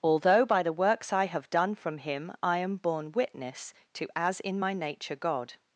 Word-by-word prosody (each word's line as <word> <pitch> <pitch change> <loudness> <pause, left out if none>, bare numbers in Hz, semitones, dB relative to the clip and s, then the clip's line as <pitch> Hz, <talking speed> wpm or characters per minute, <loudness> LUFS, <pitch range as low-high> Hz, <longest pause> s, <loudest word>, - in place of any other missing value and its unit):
Although 185 +8 +6
by 185 - +4
the 165 -1 0
works 200 +5 +2
I 190 0 +4
have 165 -7 -6
done 180 +5 +2
from 165 -6 -6
Him 145 +3 -6
I 175 0 +2
am 190 +2 -2
borne 160 -4 -3
witness 135 - -4 0.2
to - - -5
as 180 +2 0
in 195 0 -3
My 190 0 0
Nature 150 -4 -5
God. 145 -5 -3
175 Hz, 200 wpm, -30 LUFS, 155-190 Hz, 0.2 s, Although